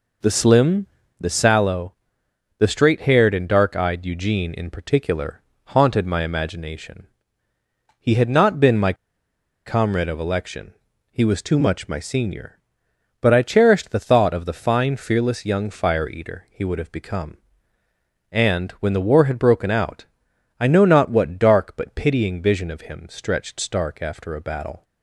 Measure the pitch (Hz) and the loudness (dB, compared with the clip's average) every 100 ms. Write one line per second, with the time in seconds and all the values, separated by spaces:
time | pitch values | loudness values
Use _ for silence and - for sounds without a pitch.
0 | _ _ 107 - 117 113 143 196 196 _ | _ _ -2 2 4 6 4 0 -6 _
1 | _ _ 87 - 117 110 101 90 90 _ | _ _ -6 0 2 4 2 -4 -8 _
2 | _ _ _ _ _ _ 107 - 147 160 | _ _ _ _ _ _ -2 2 0 0
3 | - 127 110 95 90 101 101 90 90 87 | 2 4 4 0 0 2 2 0 -4 -4
4 | 90 87 101 104 85 85 87 - - 143 | -6 -6 -4 -2 -4 -8 -12 -12 -2 -2
5 | - 80 71 - _ _ _ 131 139 110 | 0 -4 -6 -12 _ _ _ 2 2 0
6 | 90 85 82 82 80 87 78 80 - - | -2 -2 -2 -4 -6 -8 -12 -12 -16 -20
7 | - _ _ _ _ _ _ _ _ _ | -20 _ _ _ _ _ _ _ _ _
8 | - 113 120 139 208 151 135 113 95 92 | -2 0 2 2 2 4 2 4 0 -2
9 | _ _ _ _ _ _ - 117 110 92 | _ _ _ _ _ _ -4 -2 0 0
10 | 85 80 82 92 - - 50 _ _ _ | -2 -4 -4 -4 -6 -16 -16 _ _ _
11 | _ - 113 101 - 151 131 90 - 76 | _ -2 0 0 0 0 0 -2 -6 -10
12 | - 131 110 - - _ _ _ _ _ | -6 -6 -4 -8 -16 _ _ _ _ _
13 | _ _ 117 120 123 220 233 202 - 104 | _ _ 2 2 4 4 4 4 0 -8
14 | - 123 98 87 87 85 - 117 131 135 | 2 2 2 -2 -6 -6 -2 0 -2 -6
15 | - 113 120 117 104 98 104 - 90 80 | -2 -2 0 -4 -4 -4 -4 -2 -2 -2
16 | 78 80 - 87 _ _ 95 85 82 82 | -4 -8 -14 -16 _ _ -6 -4 -8 -12
17 | - 101 78 - _ _ _ _ _ _ | -8 -8 -8 -14 _ _ _ _ _ _
18 | _ _ _ 107 113 87 92 - 101 95 | _ _ _ 0 2 0 -4 -4 -2 0
19 | 98 147 139 123 123 113 98 110 95 - | 2 4 4 2 2 2 0 -2 -4 -8
20 | - _ _ _ _ _ 123 175 196 156 | -20 _ _ _ _ _ 2 4 6 4
21 | - 110 82 90 110 104 - - - - | 4 0 0 2 4 4 2 -12 -10 -4
22 | 147 135 101 90 101 95 87 80 - 85 | -2 0 -2 -2 0 0 -4 -10 -14 -16
23 | 82 - - 85 - - - 98 78 - | -16 -12 -4 -4 -6 -12 -6 -4 -6 -6
24 | 78 - - 76 - 76 - - _ _ | -10 -10 -12 -10 -8 -10 -10 -14 _ _